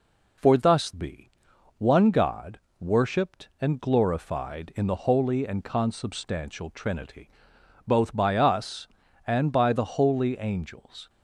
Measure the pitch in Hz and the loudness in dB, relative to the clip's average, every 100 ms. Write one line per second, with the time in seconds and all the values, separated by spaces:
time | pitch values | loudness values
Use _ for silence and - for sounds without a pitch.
0 | _ _ _ _ 135 131 170 160 - 85 | _ _ _ _ 4 6 4 2 0 -8
1 | 80 - _ _ _ _ _ _ 110 156 | -10 -10 _ _ _ _ _ _ 2 6
2 | 214 165 80 57 62 117 _ _ 90 110 | 6 4 0 -2 -14 -18 _ _ 0 0
3 | 127 - 190 _ - _ 139 135 131 127 | 2 -2 -4 _ -20 _ -4 -2 0 2
4 | 101 82 - 76 65 78 85 - 101 92 | 2 0 -4 -8 -6 -10 -10 -4 -2 0
5 | - 127 127 127 135 98 - 117 113 - | 2 2 2 -2 -2 -6 -4 -2 -2 -4
6 | 104 - - 87 73 - 80 - 110 85 | -10 -10 -6 -6 -6 -10 -12 -8 -6 -6
7 | 64 - - _ _ _ _ _ - 117 | -10 -18 -20 _ _ _ _ _ 0 0
8 | 113 104 98 101 135 98 - - - _ | 2 0 0 4 2 2 -6 -14 -16 _
9 | _ _ - 120 147 131 120 117 113 - | _ _ -4 -2 0 2 2 0 -2 2
10 | 139 135 127 127 107 95 78 - _ - | 2 2 -2 -2 -4 -4 -6 -14 _ -20
11 | - _ | -20 _